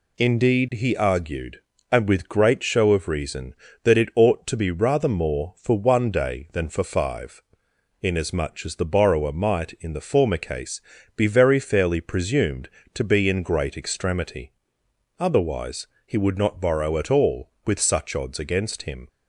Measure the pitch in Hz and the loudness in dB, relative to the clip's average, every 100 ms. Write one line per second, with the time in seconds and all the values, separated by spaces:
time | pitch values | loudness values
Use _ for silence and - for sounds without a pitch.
0 | _ _ 120 120 123 127 127 110 127 95 | _ _ 0 4 4 2 0 -2 -2 0
1 | 101 92 78 69 64 - _ _ _ 123 | 2 0 -2 -10 -10 -16 _ _ _ 0
2 | 104 95 - 104 107 135 - 117 107 101 | 2 0 0 2 4 2 0 2 4 2
3 | 90 78 71 69 64 - - _ 117 113 | 0 -6 -4 -8 -12 -16 -20 _ 4 4
4 | 113 - 117 110 - 113 98 85 117 147 | 4 6 6 6 -4 -4 -2 0 0 0
5 | 147 95 80 73 80 _ - 110 113 123 | -2 0 0 -2 -6 _ -2 2 4 2
6 | 123 85 65 64 73 85 78 - 92 90 | 2 -2 -4 -6 -8 -6 -4 -4 -2 -2
7 | 69 58 62 - _ _ _ _ _ _ | -2 -6 -14 -18 _ _ _ _ _ _
8 | 95 85 76 90 78 - 82 - 82 101 | -2 -2 -2 -4 -6 -8 -12 -6 -2 2
9 | 104 78 73 76 107 90 82 - 82 76 | 4 2 -2 -2 -2 -2 -6 -10 -10 -10
10 | - 139 127 85 - 64 64 - _ - | 0 2 2 0 -4 -10 -10 -14 _ -20
11 | _ - 107 113 127 139 - 101 90 85 | _ -4 2 6 6 4 2 2 2 0
12 | - 95 90 143 92 65 64 _ _ - | -2 -4 -2 0 0 -4 -12 _ _ -8
13 | 104 104 95 95 85 80 71 - - - | 0 2 2 0 0 -2 -2 -6 -10 -6
14 | 92 90 82 - 62 _ _ _ _ _ | -2 -2 -4 -10 -16 _ _ _ _ _
15 | _ _ 180 127 85 65 62 - - _ | _ _ 0 0 0 -6 -8 -12 -16 _
16 | _ 110 98 95 101 - 90 78 76 80 | _ 0 0 0 -2 -2 -2 0 0 -2
17 | - 139 104 64 - _ - 101 - 80 | 0 2 2 -2 -12 _ -4 -2 0 -2
18 | - 76 65 - 76 90 107 - - 65 | -4 -8 -8 -10 -4 -2 -4 -8 -10 -12
19 | 65 _ | -16 _